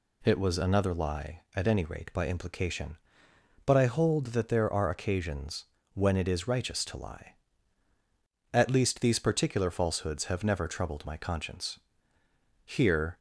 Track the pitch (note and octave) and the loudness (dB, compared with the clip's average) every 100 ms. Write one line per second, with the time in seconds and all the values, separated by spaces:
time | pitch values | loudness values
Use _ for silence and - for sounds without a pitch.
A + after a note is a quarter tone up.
0 | _ _ - G2+ F#2+ E2+ F#2 G2+ G2 E2+ | _ _ 2 4 2 2 4 4 2 0
1 | D2+ D2+ D2 E2 _ - G2 G#2+ D#2+ E2 | -2 -4 -8 -12 _ -2 2 2 0 -6
2 | E2+ F#2 E2+ F2+ - - F2+ - D2+ E2+ | -6 -4 -2 -2 -6 -4 -4 -4 -8 -12
3 | _ _ _ _ _ _ - C3+ B2+ B2+ | _ _ _ _ _ _ 4 4 4 4
4 | E3 D#3 B2 A#2 G#2+ A#2 G#2+ G2+ F#2+ - | 2 2 0 -2 0 2 2 2 0 -2
5 | - F#2+ E2+ C#2+ C#2 - - _ _ G2 | -2 -2 -2 -6 -8 -12 -16 _ _ 0
6 | G2 F#2+ F#2 F2 A#2+ B2 - - - C2+ | 2 4 2 0 0 -2 -2 -6 -8 -8
7 | G#1+ - - _ _ _ _ _ _ _ | -12 -14 -18 _ _ _ _ _ _ _
8 | _ _ _ _ _ A#2+ A#2+ C3 B2 - | _ _ _ _ _ 2 4 4 2 2
9 | A#2+ A2+ A#2 - - G2+ F2+ - E2+ - | 0 2 0 0 0 0 -2 0 -2 0
10 | E2 D2+ - F2+ G#2 G2+ D#2+ - F2 D2 | -4 -6 -4 -2 0 0 -2 -4 -6 -6
11 | - D#2 - E2 - F2+ - - _ _ | -10 -8 -4 -4 -6 -10 -12 -12 _ _
12 | _ _ _ _ _ _ - - A2+ D#2+ | _ _ _ _ _ _ -8 2 4 4
13 | D#2+ - | 0 -4